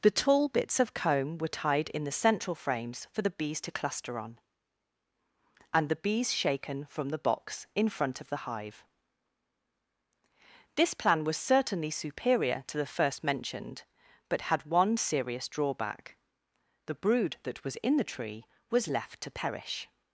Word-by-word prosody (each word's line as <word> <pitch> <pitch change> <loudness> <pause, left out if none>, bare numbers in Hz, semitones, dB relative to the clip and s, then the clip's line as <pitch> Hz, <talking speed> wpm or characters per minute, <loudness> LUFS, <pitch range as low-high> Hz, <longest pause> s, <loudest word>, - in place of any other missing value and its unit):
The 210 - +8
tall 280 +6 +5
bits 255 - +1
of 250 -3 +3
comb 145 +3 +1
were 160 -1 -4
tied 150 0 +2
in 150 0 -4
the 140 -1 -2
central 215 -6 +3
frames 120 -4 -4
for 215 - -2
the 200 - +2
bees 155 -3 -4
to - - -6
cluster 125 -4 -4
on 115 0 -9 1.3
and 160 -2 +5
the 160 0 -1
bees 220 +6 +2
shaken 140 +1 -1
from 145 -1 -5
the 155 +1 -4
box - - -1
in 210 +2 +4
front 150 -11 -2
of - - -13
the 145 - -5
hive. 105 -3 -8 1.9
This 330 +4 +5
plan 160 -2 +4
was 155 0 0
certainly 205 -13 +3
superior 155 - +1
to - - -6
the 145 -2 -2
first 140 +2 +1
mentioned 140 -4 -3 0.4
but - - -2
had - - +2
one 180 +8 +4
serious 130 - 0
drawback 135 -8 -3 0.7
the 155 - -4
brood 220 - +2
that - - -7
was - - -4
in 295 -9 +3
the 250 - +1
tree 110 -2 -7 0.2
was 245 -1 +3
left - - -3
to - - -7
perish. - - -5
155 Hz, 160 wpm, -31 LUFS, 135-210 Hz, 1.9 s, The